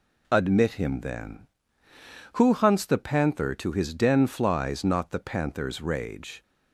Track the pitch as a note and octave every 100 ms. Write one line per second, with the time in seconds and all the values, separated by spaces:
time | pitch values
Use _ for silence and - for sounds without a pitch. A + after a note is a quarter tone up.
0 | _ _ _ G#2+ F#2+ G2 A2+ - D#2 C2+
1 | C#2 A#1 A1 G#1+ - _ _ _ _ -
2 | - - - - B3 A#3 G#3+ G3+ - B2+
3 | - D3 D3 C#3+ C#2 C#2 A#2+ G2 D2+ E2
4 | A#2 C3+ C3 - A2+ E2 C2+ C#2+ G2 F2+
5 | E2+ F#2 - G2+ D2+ D2+ C2+ B1+ D#2+ D2
6 | A1+ G#1 - - _ _ _